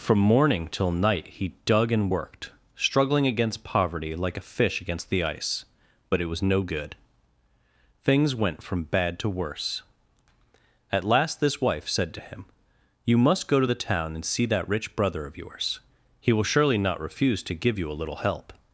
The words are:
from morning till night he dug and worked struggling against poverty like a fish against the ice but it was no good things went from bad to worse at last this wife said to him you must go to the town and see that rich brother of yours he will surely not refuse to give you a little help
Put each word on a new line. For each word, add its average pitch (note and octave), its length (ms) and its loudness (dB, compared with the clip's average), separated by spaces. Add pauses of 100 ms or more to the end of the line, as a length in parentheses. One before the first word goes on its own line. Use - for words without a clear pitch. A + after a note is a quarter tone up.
from A2 160 4
morning G#2+ 500 4
till F2+ 240 0
night F2+ 360 2
he - 380 -8
dug A2+ 260 4
and G#2+ 180 2
worked - 460 -4 (240)
struggling C#3 500 2
against A2+ 380 -2
poverty D#2+ 500 0
like F2+ 220 -2
a F2+ 100 -10
fish - 340 0
against - 300 -6
the F#2 140 2
ice - 420 -4 (460)
but F2+ 100 2
it F2 60 -2
was E2 160 -4
no F#2+ 180 4
good D#2 340 -6 (1080)
things C#3 320 2
went G#2 260 -2
from F2+ 220 -4
bad F2 380 0
to A2 80 -2
worse F2+ 520 -6 (1080)
at G2 220 0
last D3+ 280 2
this D3 220 0
wife E2 260 -2
said E2+ 240 -2
to - 80 -14
him - 240 -14 (600)
you A#2 120 4
must C#3+ 320 2
go C#3 100 4
to C3 60 4
the B2 180 -2
town D#2+ 340 -2
and E2 100 -8
see - 220 -2
that G2+ 200 -2
rich G#2+ 300 -4
brother F#2 280 -2
of C#2+ 120 -14
yours - 420 -8 (400)
he - 140 2
will G#2+ 100 2
surely C#3+ 340 2
not G2 220 0
refuse G#2 440 0
to F2+ 120 -6
give G#2+ 240 -2
you D#2+ 100 -2
a D2+ 60 -4
little D2+ 220 -6
help - 340 -4 (220)